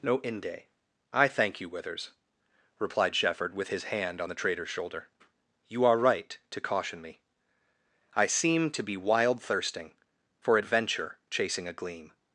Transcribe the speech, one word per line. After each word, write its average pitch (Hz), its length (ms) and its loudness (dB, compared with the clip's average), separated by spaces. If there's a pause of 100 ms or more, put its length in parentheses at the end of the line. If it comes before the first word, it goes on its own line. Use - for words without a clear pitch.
"No 127 200 2
inde. 92 420 -6 (500)
I 135 140 4
thank 110 320 0
you, 90 100 -8
Withers," 87 420 -8 (680)
replied 95 360 2
Shefford, 90 380 0
with 98 160 -4
his 95 160 -4
hand 90 340 -4
on 85 100 -4
the 87 80 -8
trader's 87 340 -2
shoulder. 87 400 -8 (580)
"You 120 160 0
are 117 140 8
right 120 400 2 (140)
to - 100 -6
caution 90 400 -2
me. 80 180 -16 (960)
I 104 100 6
seem 165 460 2
to - 120 -4
be 101 140 -4
wild 113 440 4
thirsting 87 540 -4 (440)
for 113 180 4
adventure 107 640 0 (100)
chasing 92 380 -2
a 87 60 -8
gleam. 82 380 -10 (240)